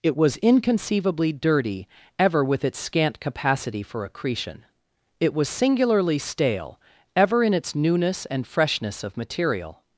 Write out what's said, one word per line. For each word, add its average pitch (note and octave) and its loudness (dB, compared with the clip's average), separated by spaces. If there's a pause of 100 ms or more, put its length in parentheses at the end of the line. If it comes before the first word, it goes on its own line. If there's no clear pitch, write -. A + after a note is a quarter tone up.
It D3+ 0
was D3+ 2
inconceivably G#3 2
dirty, B2+ 0 (300)
ever E3 2
with C3+ 0
its - -4
scant - -2
capacity B2+ -2
for G#2+ -8
accretion; G2 -6 (540)
it D#3 2
was D3 0
singularly A#3 2
stale, G2+ -2 (380)
ever G3+ 4
in G#3+ 4
its E3+ -2
newness E3+ 0
and C3 -4
freshness - -2
of G2+ -8
material. A2+ -4 (160)